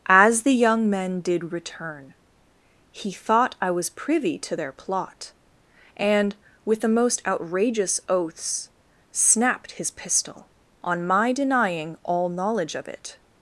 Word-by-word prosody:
As 210 +5 +8
the 275 - +4
young 225 -3 +3
men 185 -2 -3
did 170 -1 -3
return, 165 -4 -11 0.7
he 205 - -9
thought 225 +6 +1
I 185 - 0
was 175 -1 -2
privy 325 - -2
to 170 - -6
their 160 -5 -6
plot, 190 +7 -8 0.6
and, 205 0 +1 0.3
with 220 +2 0
the 230 - 0
most 235 0 +2
outrageous 190 +2 0
oaths, 175 -3 -2 0.4
snapped 245 +2 +4
his - - -5
pistol, - - -1 0.3
on 175 0 -3
my 200 +7 +3
denying 225 - -1
all 175 +1 -1
knowledge 190 +6 -3
of - - -9
it. - - -14
190 Hz, 135 wpm, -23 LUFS, 175-225 Hz, 0.7 s, As